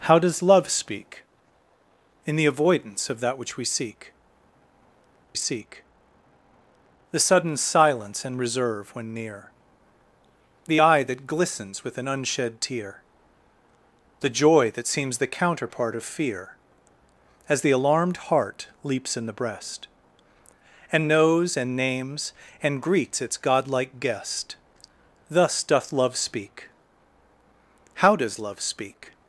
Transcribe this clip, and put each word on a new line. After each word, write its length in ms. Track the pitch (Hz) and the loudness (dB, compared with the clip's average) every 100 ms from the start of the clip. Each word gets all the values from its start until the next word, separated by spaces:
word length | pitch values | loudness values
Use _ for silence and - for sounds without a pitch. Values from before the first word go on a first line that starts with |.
How 120 | - 165 | 6 6
does 240 | 175 156 | 6 0
Love 260 | 180 190 - | 6 6 6
speak? 560 | - - 101 - - _ _ _ _ _ _ _ _ _ _ | -6 -4 -10 -12 -20 _ _ _ _ _ _ _ _ _ _
In 100 | - | -4
the 120 | 156 151 | 2 2
avoidance 640 | 135 160 165 110 98 - | 4 2 2 -2 -10 -6
of 80 | 117 | -2
that 180 | 120 135 | -2 -4
which 180 | 120 | -8
we 80 | - | -6
seek 500 | 120 - 120 - - _ _ _ _ _ _ _ _ _ _ _ _ | -6 -4 -6 -10 -20 _ _ _ _ _ _ _ _ _ _ _ _
seek 500 | - - 117 - - _ _ _ _ _ _ _ _ _ _ _ _ _ | -8 -6 -8 -10 -20 _ _ _ _ _ _ _ _ _ _ _ _ _
The 80 | 165 | -2
sudden 360 | - 185 165 143 | 4 4 4 -4
silence 720 | - 170 156 127 101 101 131 | 2 6 6 4 -8 -10 -8
and 120 | 127 | -4
reserve 560 | 123 123 123 107 101 | -4 -2 -2 -4 -10
when 200 | 123 113 | -12 -10
near 380 | 113 110 101 - _ _ _ _ _ _ _ _ _ _ _ - | -10 -10 -14 -20 _ _ _ _ _ _ _ _ _ _ _ 0
The 160 | 156 | 4
eye 240 | 156 156 | 6 6
that 240 | 127 127 135 | 2 -6 -4
glistens 560 | 156 175 - 101 98 | -2 -2 -2 -12 -10
with 160 | 123 120 | -10 -8
an 80 | 131 | -6
unshed 520 | 135 127 - 120 113 | -4 -4 -4 -4 -6
tear 420 | - 123 104 - _ _ _ _ _ _ _ _ _ _ _ _ | -8 -6 -8 -16 _ _ _ _ _ _ _ _ _ _ _ _
The 140 | 139 | -4
joy 380 | 113 147 160 117 | 4 6 6 4
that 160 | 120 117 | -2 -4
seems 300 | - 135 123 | -4 -4 -4
the 100 | 135 | -4
counterpart 680 | - 175 165 120 - 117 | -2 -2 -2 -6 -4 -4
of 80 | 113 | -4
fear, 540 | - - 143 95 92 - _ _ _ _ _ _ _ _ - | -10 -6 -6 -6 -12 -20 _ _ _ _ _ _ _ _ -2
As 140 | 143 | 0
the 100 | 147 | 2
alarmed 460 | 131 139 156 180 175 | 2 4 2 2 -4
heart 480 | - 160 104 - - _ | 0 0 0 -8 -20 _
leaps 340 | 143 131 127 127 | -4 -4 -4 -8
in 120 | 113 | -8
the 60 | |
breast, 520 | 107 120 98 - - - _ _ _ _ _ _ _ _ - - | -6 -6 -6 -12 -16 -18 _ _ _ _ _ _ _ _ -20 -2
And 160 | 160 151 | 0 2
knows 480 | 156 160 165 175 147 | 4 6 4 0 -2
and 200 | 123 127 | -4 -2
names 560 | 131 127 131 147 - - - - | -2 -2 -6 -10 -12 -14 -20 -4
and 180 | 147 139 | -2 -2
greets 400 | 147 185 120 - | 0 0 0 -6
its 160 | 120 - | -6 -4
godlike 600 | 139 131 131 131 131 123 | 2 2 2 -2 -2 -4
guest 560 | 135 101 - - - - _ _ - _ _ _ _ | -4 -4 -8 -10 -10 -18 _ _ -20 _ _ _ _
Thus 320 | 156 170 - | 2 2 0
doth 300 | - 143 - | 2 0 2
Love 240 | 139 127 - | 0 0 0
speak. 540 | - 117 98 - - _ _ _ _ _ _ _ _ _ _ _ _ | -6 -8 -10 -18 -20 _ _ _ _ _ _ _ _ _ _ _ _
How 220 | - 190 208 | 4 4 6
does 240 | 113 104 | -2 -4
Love 200 | 104 98 | -10 -8
speak? 520 | - - 101 _ - _ | -10 -8 -14 _ -20 _